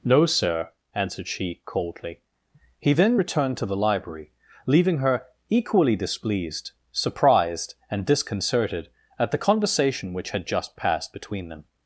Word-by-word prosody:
"No, 130 +6 +6
sir," 85 - +1 0.3
answered - - -3
she, 90 -2 -5
coldly. 85 0 -6 0.6
He 145 - +4
then 205 +10 +5
returned 150 - +1
to 115 - -3
the 100 -2 -3
library, 95 -7 -2 0.3
leaving 165 +4 +4
her 130 -2 +1 0.2
equally 200 - +4
displeased, 95 -4 -4 0.2
surprised, 85 +6 +3
and 100 -2 -4
disconcerted 110 - 0 0.3
at - - 0
the - - +1
conversation 175 - +2
which 90 -1 -6
had - - -4
just - - -3
passed - - -2
between 95 -5 -9
them. 75 -2 -14
110 Hz, 135 wpm, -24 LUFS, -, 0.6 s, No